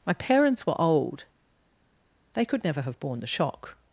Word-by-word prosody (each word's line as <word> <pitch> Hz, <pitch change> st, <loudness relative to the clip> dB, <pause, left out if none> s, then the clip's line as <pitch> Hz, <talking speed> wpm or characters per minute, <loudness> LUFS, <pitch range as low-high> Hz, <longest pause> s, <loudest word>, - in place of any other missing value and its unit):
My 180 Hz, -, +2 dB
parents 265 Hz, +4 st, +3 dB
were -, -, 0 dB
old; 160 Hz, -3 st, +2 dB, 1.1 s
they 235 Hz, -, +2 dB
could 265 Hz, 0 st, -3 dB
never 150 Hz, -6 st, -2 dB
have 130 Hz, -2 st, -8 dB
borne 125 Hz, -4 st, -6 dB
the 115 Hz, -, -9 dB
shock. -, -, -3 dB
165 Hz, 170 wpm, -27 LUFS, -, 1.1 s, parents